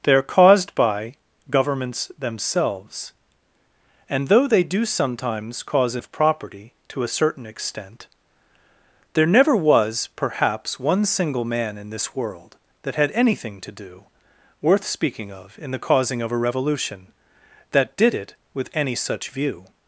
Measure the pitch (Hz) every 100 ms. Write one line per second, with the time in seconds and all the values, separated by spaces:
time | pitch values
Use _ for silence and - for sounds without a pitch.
0 | - 135 - - 185 202 185 - 117 104
1 | 113 - _ _ - 135 135 135 127 123
2 | - - 131 113 - 180 135 95 101 -
3 | - _ _ _ _ _ _ _ _ _
4 | _ 135 139 214 277 214 180 190 226 -
5 | 139 123 127 110 110 120 - 143 127 120
6 | - - 156 151 95 98 110 _ _ 139
7 | 120 - 156 - 113 - - - 98 110
8 | - _ _ _ _ _ _ _ _ _
9 | _ - 160 214 294 226 151 127 107 113
10 | - - 127 - 127 107 - - 131 190
11 | 202 - 165 127 117 117 113 104 104 107
12 | - 131 113 90 87 - _ _ 139 143
13 | 147 190 247 156 113 98 - 104 98 90
14 | _ _ _ _ _ _ 156 202 - -
15 | 143 - 101 95 98 - 143 127 - 139
16 | 127 123 117 120 120 127 139 147 - 98
17 | 92 _ _ _ _ - _ 139 127 -
18 | 233 123 101 _ _ 139 127 156 139 117
19 | - 107 - 131 143 87 95 _